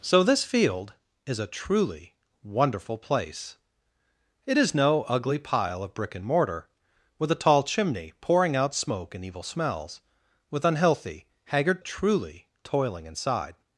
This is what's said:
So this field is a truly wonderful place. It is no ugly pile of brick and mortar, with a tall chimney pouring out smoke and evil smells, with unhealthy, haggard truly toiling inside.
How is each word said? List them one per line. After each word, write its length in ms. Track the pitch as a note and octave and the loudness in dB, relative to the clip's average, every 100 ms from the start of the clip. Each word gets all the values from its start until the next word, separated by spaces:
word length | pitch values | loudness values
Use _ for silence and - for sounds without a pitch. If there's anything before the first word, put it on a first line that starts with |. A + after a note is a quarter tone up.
So 200 | - F#3 | 4 4
this 200 | F#3 C4+ | 6 2
field 500 | - A#3+ E3 F#2 G#2 _ _ _ - | 2 2 2 0 -8 _ _ _ -6
is 100 | A2+ | -4
a 80 | |
truly 680 | G#2 - - G#3 D#3 D#2 D#2+ _ _ _ | -4 -8 -2 0 0 -4 -16 _ _ _
wonderful 560 | G#2+ G#2 C#3 G2+ - A2+ | -6 0 0 0 -8 -10
place. 600 | - C3+ D#2+ - - - _ _ _ _ _ _ _ _ - | -2 -2 -2 -10 -14 -18 _ _ _ _ _ _ _ _ 0
It 100 | C4+ | 2
is 160 | A#3+ | 4
no 300 | D3 C#3 D3+ | 4 4 4
ugly 340 | - B2 B2+ D3 | 2 -2 0 -4
pile 460 | - B2 F#2 F2+ | -2 -2 -2 -4
of 100 | G2 | -8
brick 220 | - G#2 | -6 -6
and 100 | F#2 | -6
mortar, 420 | G2+ E3 A#2+ E2 - _ _ _ _ _ | -2 0 0 -2 -10 _ _ _ _ _
with 120 | D3+ | -2
a 40 | |
tall 260 | D#3+ E3 D3 | 0 4 4
chimney 520 | C#3 - G3 G#2 D#2+ _ | 4 -2 0 -2 -8 _
pouring 360 | - F3+ F3+ | 2 4 4
out 180 | C3+ C#3 | 2 0
smoke 400 | - - G2+ E2+ | -2 -4 -4 -6
and 100 | F#2+ | -10
evil 200 | F#2 F2+ | -10 -10
smells, 580 | - E3 D#3 E2+ D#2 - _ _ _ _ _ | -8 -4 -4 -4 -8 -16 _ _ _ _ _
with 160 | D3 | 0
unhealthy, 600 | E3+ D3+ F3 D3 - D#2 _ _ | 0 4 2 2 -4 -12 _ _
haggard 380 | - C#3+ D3 F#3 | -2 0 2 -2
truly 680 | - - G3 G3+ E2+ E2 _ _ | -6 -2 0 0 -2 -12 _ _
toiling 420 | - C#3+ C3 F2 | -2 0 0 -4
inside. 520 | D#2+ D#2+ - A#2 D2+ - _ | -10 -6 -4 -2 -4 -12 _